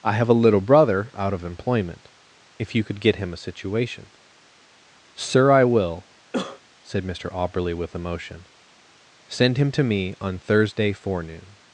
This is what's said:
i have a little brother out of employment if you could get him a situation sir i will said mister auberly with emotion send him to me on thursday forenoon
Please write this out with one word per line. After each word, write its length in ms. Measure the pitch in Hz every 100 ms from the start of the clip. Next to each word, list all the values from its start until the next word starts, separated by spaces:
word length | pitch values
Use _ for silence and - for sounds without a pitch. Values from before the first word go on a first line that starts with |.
i 100 | 113
have 160 | 113 117
a 140 | 117
little 180 | 113 104
brother 500 | 98 147 143 95 107
out 180 | - 98
of 120 | 95
employment 640 | 87 87 - 120 90 85 - _ _ _ _ -
if 160 | 110
you 100 | 117
could 160 | 104 104
get 180 | 110 95
him 160 | 92
a 120 | 87
situation 640 | - - 95 107 123 - - _ _ _ _ _ _ _ _ _ _
sir 380 | - - 131 135
i 120 | 135
will 440 | 123 117 90 82 - _ _ - - - _ _
said 220 | - 101
mister 260 | 92 87 -
auberly 460 | 90 90 92 87 85
with 180 | 85
emotion 540 | 87 87 85 - 85 90 _ _ _ _ _ _ _ _
send 300 | - 123 127
him 120 | 143
to 140 | 147
me 280 | 131 101 92 -
on 200 | 98 92
thursday 520 | - 107 107 - 104
forenoon 680 | 95 101 92 80 80 92 - _